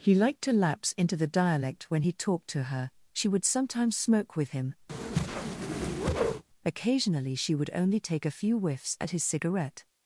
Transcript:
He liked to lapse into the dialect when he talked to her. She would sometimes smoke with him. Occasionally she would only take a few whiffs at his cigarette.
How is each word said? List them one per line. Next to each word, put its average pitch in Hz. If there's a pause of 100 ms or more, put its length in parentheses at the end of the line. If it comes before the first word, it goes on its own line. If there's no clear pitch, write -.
He 196
liked 226
to 269
lapse 185
into 180
the 160
dialect 156
when 160
he 170
talked -
to 135
her. 131 (220)
She -
would 190
sometimes 240
smoke 220
with 147
him. 131 (1900)
Occasionally 160
she -
would 147
only 190
take 160
a 147
few 226
whiffs 165
at 170
his 175
cigarette. 170 (200)